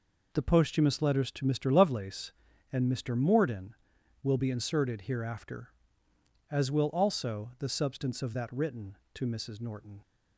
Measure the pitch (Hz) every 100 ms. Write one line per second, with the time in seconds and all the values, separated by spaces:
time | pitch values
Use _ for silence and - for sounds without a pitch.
0 | _ _ _ - - 170 151 - 151 -
1 | 151 135 131 - 135 127 135 143 185 120
2 | 98 - - _ _ _ _ 131 127 127
3 | - 120 147 220 170 101 95 - _ _
4 | _ _ 135 135 131 123 - 160 131 110
5 | 95 123 113 117 - 120 117 _ _ _
6 | _ _ _ _ _ 143 135 147 147 170
7 | 202 - 123 107 113 123 131 - 143 -
8 | 135 - 127 123 117 123 156 117 98 98
9 | _ - 127 113 - 107 117 107 104 101
10 | _ _ _